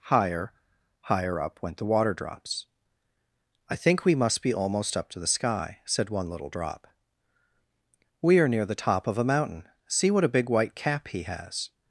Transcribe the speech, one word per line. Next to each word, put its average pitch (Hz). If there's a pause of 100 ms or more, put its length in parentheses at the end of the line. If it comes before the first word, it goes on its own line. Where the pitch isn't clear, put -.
Higher, 92 (480)
higher 92
up -
went 85
the 104
water 110
drops. - (1040)
"I -
think 175
we 175
must 123
be 127
almost 98
up 85
to -
the 85
sky," 95
said 104
one 98
little 80
drop. 82 (1400)
''We 175
are 151
near 113
the 101
top 95
of 110
a 120
mountain. 135 (180)
See -
what 202
a 123
big 123
white 113
cap -
he 90
has!" 87 (220)